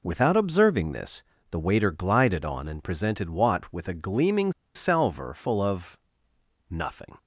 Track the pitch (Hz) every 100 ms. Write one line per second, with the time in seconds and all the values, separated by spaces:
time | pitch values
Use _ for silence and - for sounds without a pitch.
0 | 85 82 131 208 202 165 214 135 80 62
1 | 50 - _ _ _ 85 82 107 101 78
2 | 90 113 127 87 76 65 76 78 - 80
3 | 107 104 85 82 117 92 - 90 90 85
4 | 95 107 175 208 196 - _ - - 165
5 | 127 67 64 - - 107 101 95 87 -
6 | _ _ _ _ _ _ _ 82 71 -
7 | - -